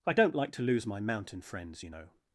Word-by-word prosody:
I - - +3
don't 225 -2 +7
like 140 -1 0
to 125 - -5
lose 120 -2 +2
my 100 -1 -5
mountain 105 -4 -4
friends, 85 -3 -11
you 90 - -13
know." 80 +1 -15
100 Hz, 255 wpm, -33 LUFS, 85-120 Hz, -, don't